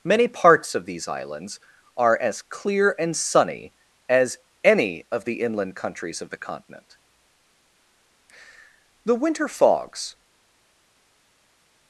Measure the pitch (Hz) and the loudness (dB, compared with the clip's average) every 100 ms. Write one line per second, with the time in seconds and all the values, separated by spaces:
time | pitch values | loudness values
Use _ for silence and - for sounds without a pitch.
0 | 165 220 240 - 175 160 - 117 92 85 | 2 2 2 6 6 6 2 -8 -8 -10
1 | - 69 69 76 92 - _ _ _ - | -8 -8 -8 -12 -12 -16 _ _ _ 0
2 | 117 113 120 - - - 202 202 202 - | 2 2 0 -4 -14 -8 -4 2 0 0
3 | 170 156 - 160 98 64 53 _ _ _ | -4 -4 2 2 2 -4 -16 _ _ _
4 | - 127 127 - _ _ 196 214 107 80 | 0 2 2 -4 _ _ 4 4 0 -4
5 | - 117 120 110 117 107 95 92 104 87 | -8 -6 -6 -4 -4 -4 -6 -6 -10 -8
6 | 85 80 85 - - 78 _ - _ _ | -12 -10 -14 -14 -12 -12 _ -20 _ _
7 | _ _ _ _ _ _ _ _ _ _ | _ _ _ _ _ _ _ _ _ _
8 | _ _ _ - - - - _ _ _ | _ _ _ -20 -20 -20 -20 _ _ _
9 | 208 233 320 311 294 - 123 78 62 - | -2 0 0 -2 -6 2 4 4 -2 -12
10 | - - _ _ _ _ _ _ _ _ | -14 -16 _ _ _ _ _ _ _ _
11 | _ _ _ _ _ _ _ _ | _ _ _ _ _ _ _ _